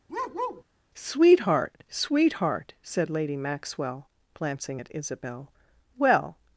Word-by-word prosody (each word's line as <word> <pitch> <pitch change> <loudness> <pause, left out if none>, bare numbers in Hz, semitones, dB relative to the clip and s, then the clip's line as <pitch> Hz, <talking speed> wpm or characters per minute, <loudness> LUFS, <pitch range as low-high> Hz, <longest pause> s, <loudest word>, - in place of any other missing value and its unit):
"Sweetheart, 345 +5 +5
sweetheart," 305 +2 +1
said 170 -4 -2
Lady 155 -2 -3
Maxwell, 140 -1 -6 0.3
glancing 140 -4 -6
at 120 - -12
Isabel. 130 -3 -9 0.5
"Well - - +4
145 Hz, 80 wpm, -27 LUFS, 135-165 Hz, 0.5 s, Sweetheart